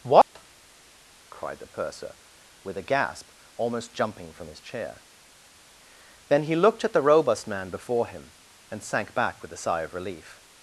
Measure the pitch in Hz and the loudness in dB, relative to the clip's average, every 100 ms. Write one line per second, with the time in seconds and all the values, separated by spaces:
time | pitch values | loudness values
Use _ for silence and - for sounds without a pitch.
0 | 123 160 - - - - - - - - | 10 8 8 2 -20 -20 -20 -20 -20 -20
1 | - - - - 73 73 - - 78 - | -20 -20 -20 -14 -12 -12 -14 -8 -8 -8
2 | - - - - - - 98 95 90 135 | -16 -16 -20 -20 -20 -14 -10 -10 -2 0
3 | 123 - - - - - 117 117 113 - | 0 -6 -18 -20 -18 -4 -2 -2 -8 -4
4 | 110 101 82 78 80 78 - 120 82 - | -4 -4 -18 -14 -16 -16 -12 -10 -10 -12
5 | - - - - - - - - - - | -20 -20 -20 -20 -20 -20 -20 -20 -20 -20
6 | - - - 143 151 165 202 226 - 165 | -20 -20 2 2 4 4 4 4 0 2
7 | 143 156 143 107 - 98 95 95 - 120 | 6 6 6 0 -4 -8 -8 -10 -4 -2
8 | 107 85 69 - - - - 107 - 127 | -2 -6 -18 -20 -20 -20 -14 -14 -4 -4
9 | 104 - 107 - 76 80 - 85 78 87 | -4 -2 -2 -4 -16 -8 -2 -2 -4 -8
10 | 95 82 - - - - | -10 -12 -18 -20 -20 -20